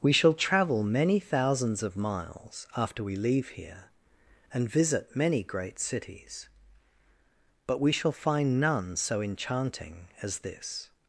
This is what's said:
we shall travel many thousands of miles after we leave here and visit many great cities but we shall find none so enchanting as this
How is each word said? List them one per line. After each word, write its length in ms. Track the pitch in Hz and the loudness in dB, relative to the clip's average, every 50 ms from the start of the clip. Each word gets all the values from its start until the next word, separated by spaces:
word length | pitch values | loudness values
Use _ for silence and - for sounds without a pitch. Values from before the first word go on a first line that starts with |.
we 100 | - 143 | 6 6
shall 220 | 143 - - 160 156 | 4 8 8 6 6
travel 500 | - - - 185 190 190 165 127 107 107 | 6 0 2 4 2 4 4 2 2 2
many 360 | 104 110 131 156 180 202 202 | 2 2 4 4 4 4 2
thousands 640 | - - - 135 127 135 139 123 127 113 107 98 110 | 0 0 0 2 2 2 2 2 0 0 0 -2 -4
of 120 | 101 92 | -4 -4
miles 720 | 98 104 107 101 92 82 80 - - - - - - - - - | -2 -2 -2 -2 -4 -6 -8 -12 -16 -18 -16 -16 -16 -16 -8 -4
after 280 | 123 113 - - - 107 | -2 -2 -2 -4 -8 -6
we 120 | 101 98 | -6 -4
leave 340 | 98 104 120 131 135 123 - | -2 0 2 2 0 0 -4
here 420 | - - 82 78 82 92 - - _ _ _ _ _ _ _ _ - _ _ _ - | -12 -14 -14 -14 -16 -18 -20 -20 _ _ _ _ _ _ _ _ -20 _ _ _ -4
and 140 | 127 123 | -4 -4
visit 480 | 110 - 151 165 156 143 110 - _ - | 0 2 2 2 2 2 -2 -2 _ -2
many 280 | 131 151 170 165 117 90 | 0 0 0 0 -2 -2
great 360 | - - 95 92 95 - - | -4 -6 -6 -6 -6 -8 -8
cities 720 | - - - - - - 95 - - - - - - - _ - - - - - _ _ _ _ _ _ _ _ _ _ _ _ _ _ _ _ _ | -6 -4 -4 -6 -6 -8 -18 -18 -18 -18 -16 -18 -18 -20 _ -20 -20 -20 -20 -20 _ _ _ _ _ _ _ _ _ _ _ _ _ _ _ _ _
but 120 | - 131 - | -4 -2 2
we 120 | 139 147 | 2 2
shall 220 | 147 - - 165 | 2 2 0 -2
find 480 | 143 - - 156 147 147 147 135 123 127 | -2 2 0 2 2 4 2 4 4 4
none 360 | 143 156 151 113 90 90 90 | 4 2 2 0 -2 -4 -4
so 240 | - - - 113 104 | -4 -2 -2 -2 -2
enchanting 880 | 107 101 98 - - - 127 127 131 131 - - - 80 80 87 90 - - - | -2 -2 -4 -6 -4 -4 -2 -2 -2 -2 -4 -6 -12 -14 -14 -16 -18 -20 -14 -10
as 160 | - 101 95 - | -8 -8 -8 -8
this 520 | - 95 - - - - - - - - _ _ _ | -8 -10 -10 -10 -12 -10 -10 -10 -12 -14 _ _ _